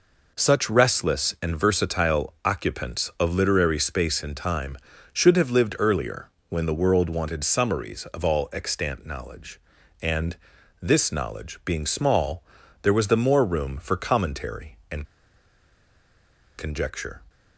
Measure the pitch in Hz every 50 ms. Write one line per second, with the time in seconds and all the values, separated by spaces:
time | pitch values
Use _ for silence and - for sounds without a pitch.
0 | _ _ _ _ _ _ _ - - - 143 139 - - 110 123 127 123 - -
1 | - 82 71 71 - - - _ - 85 82 76 98 104 101 - - 85 - 92
2 | 85 82 78 76 71 - _ _ - 104 101 - - 85 71 - 69 64 62 -
3 | - - _ - 87 85 85 92 95 98 98 92 87 82 78 73 - - - 95
4 | 85 80 - - - 76 71 - - 90 85 76 67 69 69 - _ - - -
5 | - - _ - - 175 170 175 156 127 120 123 120 104 - - 104 110 101 82
6 | 64 57 50 - - _ _ _ _ _ 85 85 82 80 78 80 90 92 92 90
7 | 90 82 80 82 80 78 82 78 73 - - 127 123 113 87 67 57 52 52 -
8 | - - - 80 - 82 78 76 71 - - - - - - - 78 71 67 57
9 | - 78 73 65 - - - - - - - - _ _ _ _ _ _ _ _
10 | - 82 80 80 80 82 - - _ - - - _ _ _ _ - 87 143 156
11 | - - - 76 62 57 53 52 - - - - _ - 85 78 76 - - -
12 | 143 143 120 87 73 67 80 - _ _ - - - - - _ - 101 101 113
13 | 107 101 113 113 120 131 139 143 123 92 87 78 69 67 67 69 - - 92 90
14 | - - 127 113 92 78 71 - - 57 53 - - - - _ _ _ 82 76
15 | 73 _ _ _ _ _ _ _ _ _ _ _ _ _ _ _ _ _ _ _
16 | _ _ _ _ _ _ _ _ _ _ _ - - 80 73 73 73 67 - -
17 | - - 50 - - - _ _ _ _ _